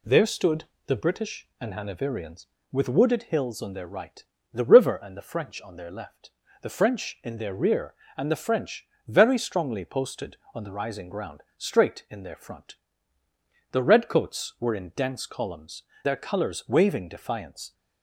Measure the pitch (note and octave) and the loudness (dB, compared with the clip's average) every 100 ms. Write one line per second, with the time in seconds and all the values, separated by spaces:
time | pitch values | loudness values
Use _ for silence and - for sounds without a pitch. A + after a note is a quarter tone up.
0 | - C#3 A3 - E3+ D#3 - _ - B2+ | 6 4 4 2 0 0 -6 _ -6 -2
1 | D#3+ F3+ G#3+ - _ _ A2+ G2 G2+ F2+ | 0 -2 -8 -10 _ _ -10 -8 -8 -6
2 | C#3+ A2+ D#2+ E2 - _ _ B2+ C3 C3+ | -4 -6 -8 -14 -20 _ _ -2 2 4
3 | A#3 A#3 - D#3 B2+ A2 G#2+ F#2+ F2 G2 | 4 2 0 -2 -2 -6 -8 -8 -8 -10
4 | E2+ - _ _ _ A2+ A#2+ A#3 D#3+ F#2 | -12 -18 _ _ _ -4 8 10 10 -2
5 | G2+ F2+ - E3+ D3+ - G2+ F2 E2+ G2+ | -8 -14 -8 -8 -8 -14 -14 -12 -10 -10
6 | A2 _ - _ _ _ - - G#3+ B3+ | -12 _ -20 _ _ _ -12 0 2 2
7 | - - A#2 A2+ G#2+ G2 F3+ F3+ D2+ _ | -8 -10 -10 -6 -6 -2 0 0 -2 _
8 | - - C#3+ D#3 - A3+ F#2+ - _ _ | -16 -8 -4 -2 0 -2 -2 -14 _ _
9 | - A#2 A#3 C4 - F#3 D3 G#2 F2 C3+ | 2 6 6 4 0 -2 -2 -4 -4 -4
10 | C3 - - - - A#2+ G2+ G2+ A2+ G#2 | -4 -8 -12 -14 -14 -10 -8 -6 -6 -8
11 | F2 G#2 F#2 D2 _ _ - A#3 F#3 - | -10 -8 -10 -14 _ _ 0 4 4 0
12 | _ G#2 F2+ - - D#2+ - - _ _ | _ -12 -10 -12 -14 -16 -16 -20 _ _
13 | _ _ _ _ _ _ _ C3 B2+ A#3 | _ _ _ _ _ _ _ -2 6 6
14 | - E3 F#2+ - - _ A#2+ G#2 F2+ - | 6 0 0 -8 -12 _ -2 -2 -4 -4
15 | C3 B2+ - - G#2+ E2 D#2 - _ _ | -4 -4 -10 -6 -6 -6 -14 -18 _ _
16 | C#3 C3+ - G3 B2 E2+ - C3+ G3+ C3 | -4 -4 -2 -2 -2 -4 2 4 4 2
17 | F2 - - A#2 D#2 - - _ _ _ | -8 -12 -6 -6 -6 -14 -18 _ _ _